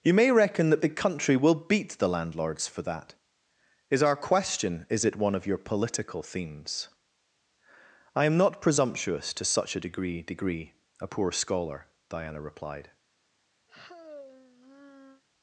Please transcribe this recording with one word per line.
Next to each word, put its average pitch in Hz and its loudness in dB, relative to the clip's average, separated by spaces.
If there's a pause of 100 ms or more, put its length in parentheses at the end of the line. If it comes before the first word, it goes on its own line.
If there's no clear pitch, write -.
You 170 6
may 240 6
reckon 196 4
that 151 4
the 151 2
country 147 2
will 151 6
beat 180 -2
the 98 2
landlords 80 -2
for - -10
that 80 -8 (760)
is 131 2
our 147 4
question. 110 0
Is 110 0
it 107 2
one 104 0
of 92 -4
your 95 0
political 104 -4
themes?' 78 -10 (1300)
'I 143 4
am 156 4
not 190 2
presumptuous 131 0
to 95 -6
such - -2
a 90 -2
degree 87 -6
degree: 87 -6 (300)
a 92 -10
poor 92 -2
scholar,' 82 -4 (220)
Diana 80 -8
replied. 76 -12 (2500)